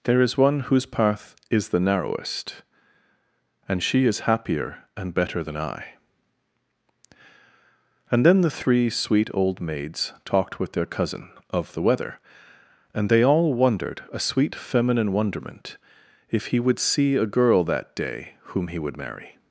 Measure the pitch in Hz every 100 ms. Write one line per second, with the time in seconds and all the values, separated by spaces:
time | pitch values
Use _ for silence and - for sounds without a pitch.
0 | - 127 123 - 135 147 123 131 - -
1 | 107 104 - _ _ 110 - 90 95 98
2 | 57 - - - - - _ _ _ _
3 | _ _ _ _ _ _ - 92 - 131
4 | 131 104 - 113 - 76 65 - _ -
5 | 92 85 87 87 80 76 78 50 - -
6 | _ _ _ _ _ _ _ _ _ _
7 | _ - - _ _ _ _ _ _ _
8 | _ 120 143 190 170 - - 123 120 -
9 | - 107 107 - 95 92 85 76 73 -
10 | - - - 98 92 - 92 92 85 -
11 | 87 - - - _ 90 82 - 92 127
12 | 57 - _ - - - _ _ _ 120
13 | 104 113 123 156 170 123 127 107 - -
14 | - - - - 156 - - 123 123 120
15 | 107 95 107 - - - - - _ _
16 | _ _ _ 110 - 123 123 123 - -
17 | 139 131 107 123 123 101 82 73 - -
18 | 71 58 - _ - 98 85 85 73 65
19 | 65 50 - _ _